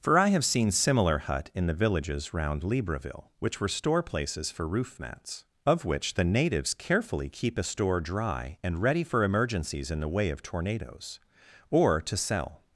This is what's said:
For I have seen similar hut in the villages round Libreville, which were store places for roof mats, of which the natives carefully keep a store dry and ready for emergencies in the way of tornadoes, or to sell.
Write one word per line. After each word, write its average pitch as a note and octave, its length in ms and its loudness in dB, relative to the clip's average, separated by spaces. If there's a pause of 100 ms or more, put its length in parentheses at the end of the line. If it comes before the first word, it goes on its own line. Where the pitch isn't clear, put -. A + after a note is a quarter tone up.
For D3+ 160 4
I G3 120 6
have G3 140 4
seen A2 280 2
similar F#2+ 480 4
hut - 340 -4
in F2+ 140 0
the E2 80 2
villages D#2 580 0
round D2+ 300 -2
Libreville, F2 640 -4 (120)
which - 240 -2
were - 60 0
store D#3+ 340 0
places D#2 480 -4
for E2 180 -4
roof A2 320 -4
mats, - 460 -12 (180)
of E3 220 2
which D2 300 -2
the F#2 80 4
natives G2+ 500 2
carefully D#2 560 -2
keep A#2 260 -4
a G2+ 80 -2
store F#2 380 0
dry D#2 640 -4
and E2+ 180 -2
ready D3 220 2
for A#2 200 2
emergencies G2 680 0
in D#2 80 -2
the D2+ 80 -2
way F#2 240 0
of C#2+ 100 -6
tornadoes, - 760 -6 (500)
or C3 320 4
to - 160 -4
sell. - 440 -4 (140)